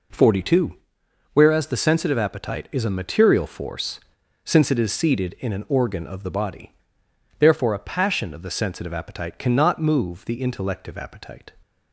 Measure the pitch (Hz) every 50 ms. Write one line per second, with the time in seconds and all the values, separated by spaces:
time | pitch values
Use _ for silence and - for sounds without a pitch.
0 | _ _ - - 143 117 101 95 92 - - 185 170 - - _ _ _ _ _
1 | _ _ _ _ _ _ _ 147 151 156 156 160 147 - 135 - - 156 160 156
2 | - 156 139 120 107 98 - - - - 113 156 - - - 127 110 107 98 92
3 | 87 - - - 220 208 139 95 76 - - - 71 - - - - - - -
4 | _ _ _ _ _ _ _ _ _ - - 160 151 - 139 120 113 104 - -
5 | - 160 135 98 92 87 - _ - 113 101 98 104 _ 143 131 123 110 90 85
6 | 82 69 90 98 101 92 85 98 107 98 - - - - _ _ _ _ _ _
7 | _ _ _ _ _ _ _ _ 143 160 147 - 131 113 104 98 - - - 180
8 | 185 202 190 - - 87 73 80 90 90 - - 110 98 85 - 85 85 82 85
9 | 85 - - - 85 85 - _ - 123 120 131 151 175 - - 156 151 156 139
10 | 98 87 87 95 - - 120 120 131 127 123 - 95 98 92 - - - - -
11 | - - - - - - 57 - - - _ - _ _ _ _ _ _